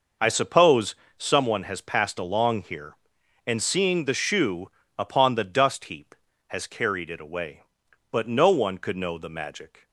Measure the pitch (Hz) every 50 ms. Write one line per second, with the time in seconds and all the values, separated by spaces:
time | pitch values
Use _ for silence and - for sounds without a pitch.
0 | _ _ _ _ 110 113 - - 117 - - 165 175 170 139 120 104 - - _
1 | _ _ _ _ - - 156 143 135 117 107 101 87 95 98 - _ - - 113
2 | 104 98 - - 92 87 98 107 117 120 117 104 92 - 87 76 73 76 - _
3 | _ _ _ _ _ _ _ _ _ 123 117 113 - - - 175 196 185 180 175
4 | 151 135 123 - - - 208 202 151 104 90 85 95 - _ _ _ _ _ -
5 | 101 _ - 139 131 131 123 113 104 95 90 135 135 135 - - - - 87 73
6 | - _ - _ _ _ _ _ _ _ - 92 - - - - 120 107 98 90
7 | 85 78 85 80 78 76 85 87 85 76 71 80 _ _ _ _ _ _ _ _
8 | _ _ - 117 110 117 117 123 160 196 196 143 110 95 95 90 - 110 95 92
9 | 92 87 85 80 82 82 80 80 76 73 - - 78 _ _ _ _ _